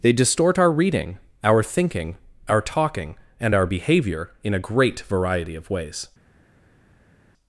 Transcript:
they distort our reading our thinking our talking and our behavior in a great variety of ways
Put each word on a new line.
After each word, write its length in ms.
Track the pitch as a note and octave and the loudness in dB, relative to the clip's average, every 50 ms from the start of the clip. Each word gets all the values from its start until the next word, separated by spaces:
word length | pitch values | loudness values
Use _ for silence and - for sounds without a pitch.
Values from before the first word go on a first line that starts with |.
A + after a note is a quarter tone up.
they 120 | - A#2+ A#2+ | 4 2 4
distort 440 | A#2 B2+ - - - E3 F3+ F3+ | 4 2 0 2 2 2 2 4
our 140 | F#3+ F3+ E3+ | 4 2 2
reading 480 | D#3 D3+ F3+ G3 D#3+ G2+ C#2+ E2 F2+ - - _ _ _ - | 4 2 0 0 0 -2 -4 -6 -12 -16 -18 _ _ _ 2
our 180 | G#2+ A2 A2 | 4 4 4
thinking 560 | G#2+ - - F3+ F3+ E3+ - G2 D#2 E2 E2 - - - - - - - | 2 0 0 -2 -2 0 -2 -4 -6 -6 -10 -12 -18 -20 -20 -18 -2 0
our 120 | G#2+ G#2+ | 0 0
talking 540 | - - - D#3 D#3 D3+ - G2+ D#2 D2+ D2+ - - _ _ _ | 0 0 -2 0 -2 0 -2 -6 -10 -10 -12 -18 -20 _ _ _
and 160 | A#2 A2+ G#2 | 0 2 4
our 120 | G2 F#2+ | 2 2
behavior 680 | E2+ G2 F2 - - D#3+ F3+ C3 G2+ D#2+ D#2 E2+ - - _ - | 2 0 -4 0 2 2 2 2 0 -4 -6 -8 -12 -16 _ -6
in 100 | G#2+ G2+ | -4 -4
a 60 | |
great 440 | F#2 F2+ - G#2+ B2+ C3 A2+ - - | -4 -4 -2 0 2 2 2 0 -6
variety 540 | - - G2+ F#2 F#2 F2+ F#2 F2+ E2 E2+ D#2+ | -8 -4 -2 -2 0 0 -2 -4 -4 -6 -12
of 160 | D#2+ D#2 - | -14 -8 -6
ways 380 | G2+ F2+ D#2 D2 - - - - _ _ _ _ _ _ _ _ _ _ _ _ _ _ _ _ _ _ _ _ _ _ _ _ _ _ _ | -6 -6 -6 -8 -12 -14 -14 -14 _ _ _ _ _ _ _ _ _ _ _ _ _ _ _ _ _ _ _ _ _ _ _ _ _ _ _